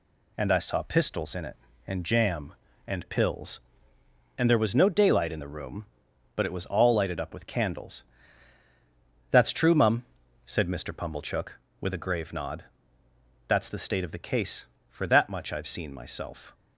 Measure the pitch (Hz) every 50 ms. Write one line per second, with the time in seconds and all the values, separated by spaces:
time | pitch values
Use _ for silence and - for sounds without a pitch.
0 | _ _ _ _ _ _ _ - 107 95 95 87 - - - 82 80 - - 160
1 | 156 - - 85 80 - - 90 80 65 - _ _ _ _ _ _ - 98 92
2 | 87 - 113 117 113 98 85 78 73 78 - _ _ _ _ _ _ - 101 90
3 | - _ - 123 110 92 - - - - - - _ _ _ _ _ _ _ _
4 | _ _ _ _ _ _ _ - 123 117 120 110 110 101 101 127 180 202 170 208
5 | 208 190 127 95 85 82 80 78 73 71 73 76 71 62 65 101 107 _ _ _
6 | _ _ _ _ _ _ _ - 101 90 90 90 85 - - 104 120 120 117 107
7 | 98 92 87 82 80 - - 87 - - - 123 110 95 - - - - - -
8 | - _ _ _ - - - - - - _ _ _ _ _ _ _ _ _ _
9 | _ _ _ _ _ _ - 127 117 - - - - 165 170 156 120 107 113 123
10 | - _ _ _ _ _ _ _ _ - - - 98 85 90 85 - - 80 -
11 | 90 82 76 76 - - - 80 85 - - - _ _ _ _ - 98 92 85
12 | - 92 90 85 78 - - 76 71 69 73 85 - - _ _ _ _ _ _
13 | _ _ _ _ _ _ _ _ _ - 107 98 - - - 98 - - 107 95
14 | 90 85 - 85 - - - 120 98 - - - - _ _ _ _ _ _ -
15 | 98 85 120 143 - - 98 90 - - - 76 78 - - 92 82 73 69 62
16 | 64 - - - 73 60 - - - - - _ _ _ _